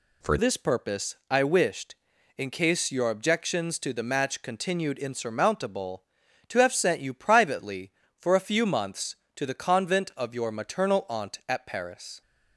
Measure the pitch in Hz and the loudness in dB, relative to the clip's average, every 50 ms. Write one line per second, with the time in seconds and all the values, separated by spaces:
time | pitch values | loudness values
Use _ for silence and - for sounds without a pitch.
0 | _ _ _ _ - - 78 - 214 254 - - _ 165 127 113 _ 107 101 98 | _ _ _ _ -2 0 2 2 2 0 0 0 _ 0 -2 0 _ -4 -6 -4
1 | - - - _ _ _ 131 139 139 143 165 185 147 107 92 - - _ - _ | -6 -8 -10 _ _ _ 2 2 4 4 4 4 4 2 0 -8 -14 _ -18 _
2 | _ _ _ _ _ _ _ - 135 131 - - 170 160 175 170 - - 139 127 | _ _ _ _ _ _ _ -8 -8 -6 -2 0 2 2 2 2 -2 -2 0 0
3 | 120 117 110 104 110 156 165 170 - - - 175 165 170 160 - - 147 120 117 | 0 0 0 0 2 2 2 2 0 -2 -2 -2 -2 -2 -4 -4 -4 -4 -4 -4
4 | 113 120 135 135 135 135 - - - - 117 - - 185 180 170 160 147 135 - | -2 -2 0 0 0 -2 -4 -8 -8 -10 -8 -6 -4 -4 -2 0 0 -2 -2 -4
5 | 139 135 131 - - 120 110 127 170 214 214 - - 117 95 101 95 92 92 - | -6 -8 -8 -6 -8 -6 0 2 2 2 2 0 -6 -6 -6 -6 -6 -6 -10 -12
6 | _ _ _ _ _ _ _ _ _ _ - 233 254 254 - - - 185 165 - | _ _ _ _ _ _ _ _ _ _ 4 4 4 4 4 2 2 2 2 2
7 | 139 131 127 _ - - 214 240 214 151 123 87 98 104 98 92 95 - _ _ | -2 -8 -8 _ 2 6 6 6 6 4 0 -6 -4 -6 -8 -8 -8 -12 _ _
8 | _ _ _ _ - 170 185 190 185 - 208 220 233 202 151 113 101 98 95 - | _ _ _ _ 2 4 4 4 4 2 0 2 2 4 2 0 0 -2 -6 -8
9 | - - - _ _ _ _ - 147 127 131 - - 170 180 190 196 165 185 196 | -8 -10 -10 _ _ _ _ -6 -6 -6 -6 -4 2 4 4 4 4 2 0 0
10 | 190 - _ - 123 113 117 120 117 113 107 107 104 - - - 190 196 196 196 | 0 -2 _ -6 -6 -4 -2 -4 -4 -4 -4 -6 -8 -6 -2 -2 2 2 2 2
11 | - - 117 110 104 98 - - _ - 127 - _ - - 98 87 87 90 - | 0 -2 -4 -4 -4 -6 -10 -14 _ -4 -4 -4 _ -6 -6 -6 -6 -6 -10 -14
12 | - - - - _ _ _ _ _ _ _ | -16 -18 -18 -18 _ _ _ _ _ _ _